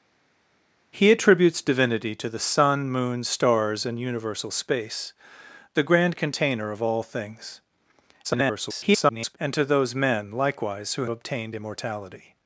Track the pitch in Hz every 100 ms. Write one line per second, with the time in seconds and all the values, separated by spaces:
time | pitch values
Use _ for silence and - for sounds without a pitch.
0 | _ _ _ _ _ _ _ _ _ -
1 | 202 226 - 175 175 - - 131 127 113
2 | 110 107 120 110 - - 143 143 139 127
3 | 123 123 117 - 131 113 107 107 120 117
4 | 127 120 110 101 107 - - 131 110 -
5 | - _ - - - - - - 143 170
6 | 175 165 151 131 147 120 107 104 117 113
7 | 110 123 104 110 - - _ _ _ _
8 | _ _ - 123 135 104 - - - 208
9 | 147 113 113 _ 151 147 139 143 127 123
10 | 135 110 104 113 139 - 107 101 104 -
11 | 120 117 - 127 110 110 107 104 117 104
12 | 95 92 _ _